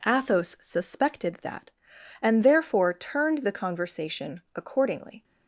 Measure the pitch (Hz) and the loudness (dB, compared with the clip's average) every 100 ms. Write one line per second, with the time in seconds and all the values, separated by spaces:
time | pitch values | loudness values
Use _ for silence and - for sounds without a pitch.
0 | 214 254 - 190 175 - - 170 180 - | 2 0 2 0 0 -8 -4 -4 -4 -2
1 | 285 - 180 170 - - - _ _ - | -2 0 -6 -6 -12 -12 -16 _ _ -20
2 | - - 220 226 233 311 320 208 180 175 | -20 -2 2 6 6 6 4 2 2 0
3 | - 285 302 302 233 - 185 175 175 - | -6 -2 0 0 -2 -4 -6 -4 -6 -6
4 | 156 - 147 131 _ - - - 269 - | -6 -6 -8 -10 _ -14 -4 0 0 -2
5 | - 214 _ _ | -10 -20 _ _